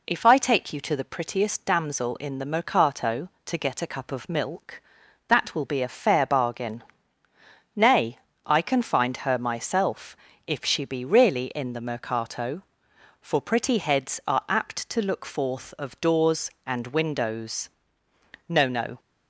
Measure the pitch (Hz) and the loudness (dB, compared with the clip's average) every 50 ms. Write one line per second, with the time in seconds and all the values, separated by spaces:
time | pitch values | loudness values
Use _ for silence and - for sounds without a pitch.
0 | _ - 175 - - 233 254 277 - - 240 - - - - 143 - - 156 131 | _ -6 -8 4 8 8 8 8 6 2 2 2 2 -4 -10 -8 -2 -2 -2 -2
1 | 131 _ - - 165 - - 190 202 214 - - _ - 185 170 160 147 139 - | -2 _ -6 -8 -8 -4 0 0 0 0 -2 -6 _ 0 0 2 0 -2 -4 -2
2 | 123 120 123 - - 143 135 135 135 143 156 165 170 - - 196 160 147 - - | -4 -4 -4 -6 -6 -6 -6 -6 -4 -2 -4 -4 -4 0 4 4 4 4 2 -2
3 | - 113 113 127 170 185 _ _ _ - - 165 - 135 - - 170 - - 135 | -2 -2 -2 -2 -6 -10 _ _ _ -8 -6 -4 -4 -4 -4 -4 -8 -8 -8 -10
4 | - - 139 123 - - 170 156 117 127 165 - _ - - - _ _ _ _ | -8 -6 -8 -8 -6 -4 -2 -2 -2 -2 -6 -12 _ -20 -20 -20 _ _ _ _
5 | _ _ _ _ _ _ 233 233 - - - 160 139 - 151 135 127 127 - - | _ _ _ _ _ _ 4 4 4 -2 -6 -6 -4 -2 -2 -2 -2 -4 -6 -2
6 | - 220 190 156 135 - 139 131 123 120 117 - 123 110 110 120 - - _ _ | 2 4 4 4 4 4 4 2 2 2 -2 -4 -8 -8 -8 -10 -14 -20 _ _
7 | _ _ _ _ _ _ _ _ - - - _ _ _ _ 208 208 247 262 180 | _ _ _ _ _ _ _ _ -20 -20 -20 _ _ _ _ 4 4 6 6 4
8 | 120 113 120 _ _ _ _ _ _ - 151 160 170 - 262 247 233 - - 131 | 2 -2 -6 _ _ _ _ _ _ 0 0 0 2 2 0 0 0 2 2 2
9 | 123 123 127 - - 139 127 120 123 120 117 117 - - - 185 196 143 110 - | 2 0 -2 -4 -2 -2 -2 0 0 -4 -4 -4 -6 0 0 2 2 2 0 -4
10 | - - - _ - - _ _ _ - 156 - - - - - 139 - 135 127 | -12 -20 -20 _ -20 -20 _ _ _ -6 -6 -4 -2 -4 -2 -2 -4 -6 -6 -8
11 | 123 135 185 240 262 196 139 123 127 - - 151 135 123 120 120 117 120 120 120 | -2 4 6 6 6 6 4 0 -4 -4 -6 -6 -6 -6 -6 -6 -6 -6 -8 -8
12 | - - 127 120 113 - - - 120 123 147 190 _ _ _ _ _ _ _ _ | -4 -2 -2 -2 -2 -4 -6 -6 -4 -4 -4 -8 _ _ _ _ _ _ _ _
13 | - - _ _ _ - - 143 _ - 220 240 - - 254 202 - 160 143 139 | -20 -20 _ _ _ -2 -2 -2 _ 2 0 0 2 2 0 0 2 2 0 0
14 | 135 - - - _ - 139 135 - - 190 214 - - - - - _ - 233 | 0 -4 -12 -8 _ 0 0 0 0 0 -2 -2 -2 -4 -10 -12 -10 _ -4 -4
15 | 147 196 185 - - - - - 139 131 131 131 - - - - 147 127 - _ | -2 -2 -4 -6 -8 -8 -4 -4 -2 -2 -4 -6 -10 -16 -12 -10 -10 -12 -8 _
16 | - 165 165 160 160 160 160 156 - - _ _ _ 131 127 120 117 123 131 160 | 0 2 4 4 4 2 2 0 -4 -10 _ _ _ -6 -4 -4 -4 -2 -2 0
17 | 165 156 143 135 120 110 110 113 113 110 - - - - _ _ _ _ _ _ | 0 0 -2 -2 -2 -2 -4 -6 -8 -8 -10 -10 -10 -12 _ _ _ _ _ _
18 | _ _ _ _ _ _ - _ _ - 170 160 139 127 123 120 117 - 123 - | _ _ _ _ _ _ -20 _ _ 0 2 4 4 4 2 -4 -4 -4 -8 -14
19 | _ _ _ _ _ | _ _ _ _ _